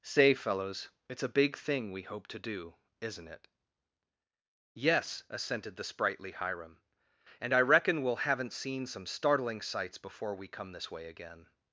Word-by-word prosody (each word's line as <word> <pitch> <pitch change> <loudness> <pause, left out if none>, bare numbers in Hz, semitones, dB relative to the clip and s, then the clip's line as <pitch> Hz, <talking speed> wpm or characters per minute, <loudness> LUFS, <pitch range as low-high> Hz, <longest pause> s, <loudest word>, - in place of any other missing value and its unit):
"Say, 140 -1 +8
fellows, 95 -6 -3 0.2
it's 130 +1 -8
a 130 - 0
big 140 +3 +4
thing 130 -9 -2
we 95 0 -8
hope 105 0 -10
to - - -9
do; 95 -7 -7 0.3
isn't 105 -7 -7
it?" 80 - -16 1.3
"Yes," - - +2
assented - - -4
the - - -7
sprightly - - -1
Hiram; 80 -1 -6 0.6
"and 120 +2 0
I 125 - +9
reckon 155 +4 +7
we'll 125 -3 +1
haven't 130 -3 +1
seen 130 -1 -4
some 95 -6 -9
startling 120 -1 +1
sights - - -4
before 105 -2 -7
we 95 0 -12
come 95 - -10
this 90 - -8
way 80 - -10
again." 85 0 -15
115 Hz, 165 wpm, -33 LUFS, 95-135 Hz, 1.3 s, I